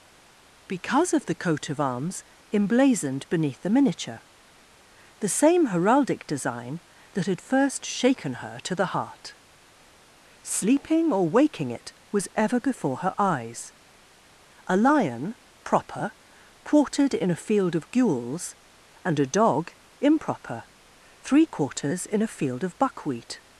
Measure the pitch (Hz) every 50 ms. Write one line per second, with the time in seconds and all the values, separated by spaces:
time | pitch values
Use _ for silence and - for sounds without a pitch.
0 | _ - _ - - - - - - - - - - - 196 175 - - 202 277
1 | 359 - - 285 - - 165 - - 180 156 139 - - 147 123 147 135 123 123
2 | 139 180 185 - - - - - - _ - 208 208 180 233 247 277 277 240 180
3 | - 135 131 135 - - 185 170 160 143 127 - - 175 214 277 285 233 165 -
4 | - - 113 110 - - - - - - - - - _ - _ _ _ - -
5 | - - _ _ - 196 - - 285 311 349 349 330 233 180 170 175 208 247 285
6 | 269 - 165 - - - 151 131 - 139 120 120 117 120 147 170 _ _ - -
7 | - - - 208 160 196 180 - - - 262 269 277 277 - - - - - -
8 | - 254 262 - - 143 120 - - 110 107 127 - - 185 170 190 170 - 147
9 | 113 98 - - - - - - - _ _ _ _ _ _ _ - _ _ _
10 | _ _ _ _ _ - - - - - - - 180 202 269 277 - - 320 330
11 | 330 320 220 196 185 156 160 240 302 294 - - 147 120 117 - - - - _
12 | - _ - 202 185 - - - 220 214 247 247 - 277 240 - - 147 127 -
13 | - 190 - - 202 190 165 131 117 113 117 - - - - _ - - _ _
14 | - _ _ _ _ _ - _ - _ _ - - - 185 196 220 269 302 302
15 | 208 135 120 113 135 196 233 - - - _ _ _ - - 165 - - - 139
16 | 160 208 - _ _ _ - - - - _ _ _ - - 294 269 - - -
17 | 277 262 - - - 185 170 - - - 214 208 190 175 156 165 - _ - 240
18 | 262 214 147 120 120 117 135 175 - - - - _ - _ - - - - -
19 | _ 185 156 143 143 131 - 190 226 214 131 139 170 - - - - - _ _
20 | 247 285 320 302 - - 123 - - - 127 113 - - - _ _ - _ _
21 | - - - - - - 262 294 330 - - - 147 131 - - - 143 165 180
22 | - - - 202 220 - - - 165 135 123 127 185 180 - - 269 262 - -
23 | - 156 127 117 - - - - - - -